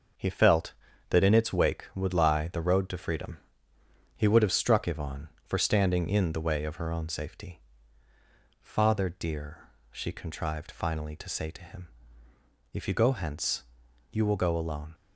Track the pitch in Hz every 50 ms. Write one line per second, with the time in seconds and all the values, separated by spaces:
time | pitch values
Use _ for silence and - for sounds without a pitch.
0 | _ _ _ _ - 95 - - 110 101 85 80 - - - _ _ - - _
1 | _ _ - 90 95 98 104 113 113 - - 90 82 76 78 - - - - 95
2 | 95 92 85 87 80 78 78 76 78 82 - 82 82 87 92 98 95 - - 87
3 | - - 82 76 - - 80 - _ _ _ _ _ _ _ _ _ _ _ _
4 | _ _ _ _ 113 104 104 117 107 95 - - - - 113 104 - 90 76 78
5 | 73 69 69 67 73 - _ _ _ - - - - - - 104 98 92 90 90
6 | 85 90 98 104 95 82 78 80 80 82 78 73 76 78 78 - 85 82 82 82
7 | 80 80 - - 76 76 - - - 90 85 - - _ _ _ _ _ _ _
8 | _ _ _ _ _ _ _ _ _ _ _ _ _ - - - 107 110 107 98
9 | 95 90 87 _ - 82 78 73 73 73 78 - - - _ _ _ _ - -
10 | - 95 - - - 82 - - - 80 78 78 76 - - - - 82 80 78
11 | 76 76 78 - - 90 - - 80 78 - - 87 - - 90 87 - - -
12 | - - - - - - _ _ _ _ _ _ _ _ - 101 - - 92 -
13 | 110 131 131 104 90 76 73 76 - - - - - - - _ _ _ _ _
14 | _ _ - 110 110 104 104 95 92 87 85 82 82 80 76 73 76 76 78 _
15 | _ _ _